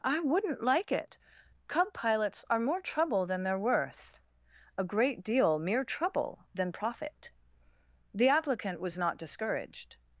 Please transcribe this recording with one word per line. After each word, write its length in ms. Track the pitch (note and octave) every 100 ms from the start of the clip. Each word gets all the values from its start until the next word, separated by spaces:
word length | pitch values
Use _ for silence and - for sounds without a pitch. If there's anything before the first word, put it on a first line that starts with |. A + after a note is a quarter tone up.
"I 160 | B3+ D#4
wouldn't 440 | D4+ D#4+ G#4 -
like 280 | A#3+ C4+ -
it. 280 | - - - _ - - - -
Cub 260 | G#3+ -
pilots 500 | - A3+ A3 G#3 - -
are 100 | A3+
more 220 | A#3 F#4
trouble 460 | - - E4 G#3 F3+
than 160 | F#3
they're 160 | F#3+ F#3+
worth. 600 | G#3+ G#3 C3+ - - - _ _ _ - -
A 80 | -
great 400 | F#3 G#3 C4+ B3+
deal 360 | G3 B3+ F#3+ D#3
mere 240 | E3 A#3
trouble 640 | C4 - F4+ - - - -
than 160 | - F3+
profit." 580 | - A3 B3 D3 _ - - - _ - _ _ _ _
The 160 | G3 B3+
applicant 500 | D4 D4+ A3+ G3+ F3+
was 180 | F3+ F3+
not 200 | F3 -
discouraged. 800 | D#3+ - A3 C#3+ C#2+ - - - _ _